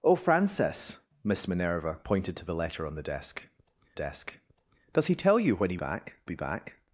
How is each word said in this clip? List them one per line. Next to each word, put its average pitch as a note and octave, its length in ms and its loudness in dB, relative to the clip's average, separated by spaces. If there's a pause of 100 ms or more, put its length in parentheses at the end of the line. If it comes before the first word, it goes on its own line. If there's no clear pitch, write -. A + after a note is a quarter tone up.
"Oh, F3+ 120 6
Frances!" E3+ 840 2 (240)
Miss G2+ 260 2
Minerva F2 560 -2
pointed F#2 340 -2
to - 80 -10
the E2+ 100 -4
letter E2 320 -4
on D2+ 80 -8
the D2+ 80 -10
desk - 440 -8 (480)
desk. - 440 -8 (540)
"Does - 160 2
he F#3 60 4
tell G3+ 240 4
you F#3 180 2
when F#2 140 0
he F2+ 80 -4
back D2+ 480 -8
be E2+ 120 -8
back?" D2 440 -8 (140)